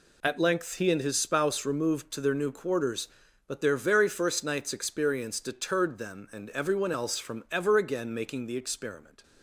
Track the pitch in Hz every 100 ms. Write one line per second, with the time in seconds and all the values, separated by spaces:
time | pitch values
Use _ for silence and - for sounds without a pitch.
0 | _ _ 143 147 170 170 - - 185 160
1 | 139 131 - 156 151 - 143 143 160 151
2 | - - 139 139 147 131 175 185 135 110
3 | - - _ _ _ 139 147 139 135 214
4 | 202 - 175 - 151 143 - - - -
5 | 147 135 113 - 135 - - 190 180 113
6 | 107 98 101 107 104 139 147 196 196 139
7 | 120 - - 113 - 170 185 208 165 131
8 | 117 113 113 131 117 123 127 - 120 87
9 | 78 - _ _